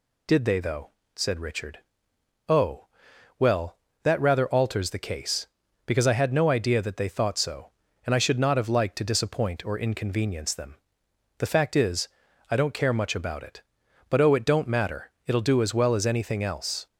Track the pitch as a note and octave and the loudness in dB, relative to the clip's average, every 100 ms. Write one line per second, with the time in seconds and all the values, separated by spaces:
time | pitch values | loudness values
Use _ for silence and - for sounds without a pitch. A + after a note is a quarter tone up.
0 | _ _ - D#3 A#2 F#2+ F2+ D2 - _ | _ _ 0 2 4 0 -2 -6 -10 _
1 | _ - - E2 D#2+ - D2+ - _ _ | _ -6 -4 -4 -6 -8 -12 -16 _ _
2 | _ _ _ _ - D#3 F#2 C2+ _ _ | _ _ _ _ 0 2 2 -4 _ _
3 | - - _ _ B2+ F#2 E2+ _ _ _ | -20 -20 _ _ 2 2 -2 _ _ _
4 | D3+ D#3+ C#3 C3 C3 B2+ B2+ G#2 F#2 G2 | 0 2 4 2 2 2 0 -2 -4 -6
5 | - D#2 - - - _ _ _ - B2 | -8 -8 -6 -6 -8 _ _ _ -2 2
6 | B2+ A2+ C3+ C3+ E3 B2 A#2+ A#2+ G#2 G2 | 2 2 2 2 2 2 2 0 0 -4
7 | G2 - G#2+ - - C#2+ - _ _ _ | -4 -2 -2 -2 -6 -6 -16 _ _ _
8 | - B2 - B2+ C3+ C3 A2 A#2+ G#2+ - | -2 0 2 2 2 0 2 2 0 -4
9 | G#2+ A2 G#2+ - G#2+ F2 G#2 G#2 A2+ G#2+ | -4 -2 -2 -2 -2 -2 -6 -4 -2 -2
10 | G#2+ G2+ G#2+ E2 D2+ - C#2+ D2+ _ _ | -2 -2 -2 -4 -6 -8 -10 -16 _ _
11 | _ _ _ _ B2 D#3+ D3 D3+ G#2 F2 | _ _ _ _ 0 0 2 2 2 -2
12 | - _ _ _ _ A#2 D3 - C3+ A#2 | -8 _ _ _ _ 0 0 0 0 0
13 | G#2 F2+ E2+ D2+ - - _ _ _ _ | -2 -4 -6 -8 -12 -20 _ _ _ _
14 | _ C3 D3+ C#3 A#2 D3+ C3+ A#2 G2 C#2+ | _ 4 4 4 2 0 2 0 0 -6
15 | - _ - B2 A#2 C3 A2 A2+ B2 A2+ | -14 _ -2 0 4 2 2 2 2 2
16 | A2 A#2 G#2+ G#2+ G2+ D2 - - - | 0 -2 -2 -2 -2 -4 -6 -8 -10